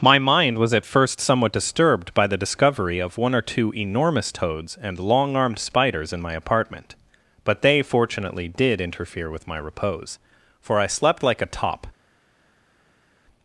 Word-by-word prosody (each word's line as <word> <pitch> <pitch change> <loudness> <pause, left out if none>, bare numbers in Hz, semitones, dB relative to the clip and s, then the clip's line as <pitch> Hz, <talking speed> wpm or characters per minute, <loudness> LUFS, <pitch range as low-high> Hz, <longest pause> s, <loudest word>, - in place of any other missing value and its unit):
My 135 +1 +9
mind 135 -3 +4
was 115 +1 +1
at 110 - +3
first 135 -1 +2
somewhat 120 -6 +2
disturbed 125 - +1
by 105 - +5
the 100 -1 -1
discovery 100 -2 +1
of 90 +4 -5
one 125 +2 +1
or 120 - +3
two 115 -2 -2
enormous 110 - -1
toads 80 +1 -6
and 95 -4 -8
long 130 +8 +1
armed 125 -5 0
spiders 125 -10 0
in 90 -1 -7
my 85 -1 -7
apartment; 110 +8 -3 0.5
but - - -1
they 140 0 +6
fortunately 115 -9 -2
did 110 +4 0
interfere 85 -1 -8
with 80 0 -12
my 80 -3 -7
repose, 75 0 -7 0.4
for - - -1
I - - +2
slept - - +1
like - - +1
a - - -1
top. - - -5
110 Hz, 165 wpm, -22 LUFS, 90-130 Hz, 0.5 s, My